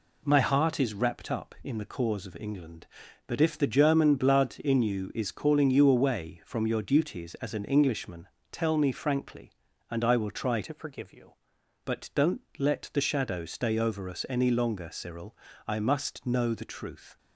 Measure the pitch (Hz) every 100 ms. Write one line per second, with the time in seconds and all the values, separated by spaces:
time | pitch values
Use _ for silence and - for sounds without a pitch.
0 | _ _ 143 143 - 139 160 156 117 104
1 | 120 - - 120 - - - 113 104 -
2 | 117 104 92 - 107 98 82 85 - -
3 | - - - 120 160 - 135 113 151 160
4 | 151 139 131 139 127 - 147 135 113 98
5 | 95 110 104 - 147 147 139 131 143 123
6 | 135 110 82 82 - 113 110 110 107 147
7 | 160 92 85 - 101 107 104 139 139 113
8 | - 85 85 _ _ - 160 156 143 127
9 | 151 139 - - - _ _ _ _ 117
10 | 117 123 107 - 127 113 - 151 151 139
11 | 98 - 98 _ _ _ _ _ - 123
12 | - - 156 - _ - 143 139 - 143
13 | - 143 127 90 85 - 117 110 113 104
14 | 92 90 - 123 127 120 120 98 82 -
15 | 90 82 92 _ - - - 107 107 139
16 | - - 123 123 120 113 110 - 95 -
17 | - - _